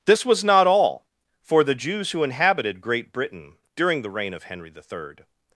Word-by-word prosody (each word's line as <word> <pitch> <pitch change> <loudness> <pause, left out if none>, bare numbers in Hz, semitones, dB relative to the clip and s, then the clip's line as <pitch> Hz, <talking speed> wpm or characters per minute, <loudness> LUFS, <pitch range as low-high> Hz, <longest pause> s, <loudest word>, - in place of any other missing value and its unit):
This 215 +4 +5
was 225 -4 +2
not 195 -2 +6
all, 190 +2 +2 0.4
for 160 -1 +3
the 140 -2 -1
Jews 180 - -5
who 165 -3 -3
inhabited 135 - 0
Great 120 +3 -4
Britain 85 - -9 0.2
during 170 -4 0
the 105 - -10
reign 100 -2 -6
of - - -15
Henry 85 -3 -15
the - - -22
Third. - - -15
145 Hz, 195 wpm, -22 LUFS, -, 0.4 s, not